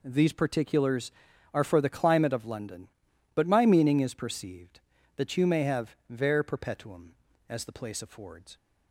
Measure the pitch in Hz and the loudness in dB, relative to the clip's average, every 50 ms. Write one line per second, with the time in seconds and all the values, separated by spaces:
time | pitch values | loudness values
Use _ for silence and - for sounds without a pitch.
0 | - 135 123 143 156 156 - - 165 143 - 160 143 - - 151 139 135 135 123 | -12 -2 2 2 2 2 2 -2 -4 -2 0 -4 -2 0 0 0 2 2 0 -2
1 | 113 - _ _ _ _ _ _ _ _ - 147 139 - - 151 139 135 - - | -4 -10 _ _ _ _ _ _ _ _ -2 -2 0 2 2 2 2 2 -4 0
2 | - 165 165 160 156 143 131 120 110 113 113 107 104 101 92 87 92 _ _ _ | 2 4 4 4 4 2 0 -4 -4 -8 -10 -10 -10 -12 -14 -16 -18 _ _ _
3 | _ _ _ _ _ _ _ - 156 175 196 226 240 226 190 165 151 147 143 143 | _ _ _ _ _ _ _ -2 2 4 4 6 6 8 6 6 6 4 4 2
4 | 135 123 - - - 113 - - - 95 92 87 87 - _ _ _ _ _ _ | 0 -2 -4 -8 -10 -10 -10 -10 -12 -14 -16 -16 -20 -20 _ _ _ _ _ _
5 | _ _ _ - 139 - - 185 180 180 165 156 143 139 135 123 113 - - _ | _ _ _ -6 -6 -4 0 0 2 2 2 0 0 0 -2 -2 -4 -8 -14 _
6 | _ _ 120 113 139 143 147 151 147 - 147 123 - 127 104 - - 110 95 87 | _ _ -6 -2 0 0 0 0 0 -2 -6 -8 -6 -8 -8 -8 -12 -18 -18 -18
7 | 85 82 _ _ _ _ _ _ _ _ 117 117 - - - - 131 110 104 - | -20 -20 _ _ _ _ _ _ _ _ -12 -12 -12 -12 -12 -12 -12 -10 -10 -12
8 | 110 - - - 104 90 82 80 - - - _ _ _ _ _ _ _ | -12 -14 -16 -18 -18 -16 -18 -20 -20 -20 -20 _ _ _ _ _ _ _